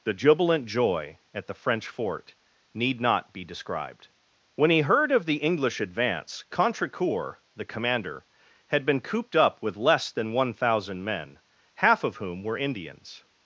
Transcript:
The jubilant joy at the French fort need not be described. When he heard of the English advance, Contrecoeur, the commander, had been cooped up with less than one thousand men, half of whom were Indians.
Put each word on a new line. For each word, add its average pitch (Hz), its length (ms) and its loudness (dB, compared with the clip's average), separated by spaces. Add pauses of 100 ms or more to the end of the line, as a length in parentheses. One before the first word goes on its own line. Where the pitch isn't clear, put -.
The 107 120 -2
jubilant 156 500 4
joy 98 540 0 (120)
at 101 140 -8
the 98 80 -10
French 113 340 -2
fort 92 460 -6 (400)
need 120 260 -2
not 113 340 2
be 92 100 -10
described. 82 640 -8 (480)
When 151 160 4
he 160 100 6
heard 254 300 4
of 214 160 2
the 156 80 0
English 147 440 0
advance, 98 720 -4
Contrecoeur, 151 880 -2 (160)
the 107 100 -8
commander, 110 600 -4 (420)
had 147 160 0
been 135 180 2
cooped - 340 -6
up 151 260 4
with 104 160 -4
less 139 340 2
than 110 220 -4
one 123 220 0
thousand 101 480 0
men, 80 340 -6 (380)
half 214 280 4
of 117 120 -2
whom 92 280 -8
were 110 140 -4
Indians. 101 680 -8 (200)